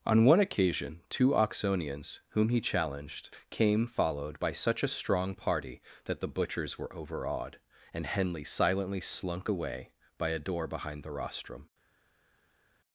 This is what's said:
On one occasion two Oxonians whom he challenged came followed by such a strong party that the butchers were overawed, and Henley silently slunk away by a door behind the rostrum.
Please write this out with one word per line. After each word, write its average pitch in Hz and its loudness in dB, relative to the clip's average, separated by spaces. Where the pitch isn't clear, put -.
On 110 6
one 160 8
occasion 85 2
two 127 4
Oxonians 92 0
whom 110 2
he 120 2
challenged 73 -4
came 107 4
followed 78 -2
by 85 -2
such - 0
a 139 0
strong 95 0
party 78 -4
that 87 -4
the 90 -4
butchers 80 -2
were 73 -8
overawed, 71 -6
and 82 -4
Henley 87 -2
silently 98 0
slunk 92 -2
away 80 -4
by 82 -2
a 80 -2
door 82 -4
behind 76 -8
the 78 -8
rostrum. - -8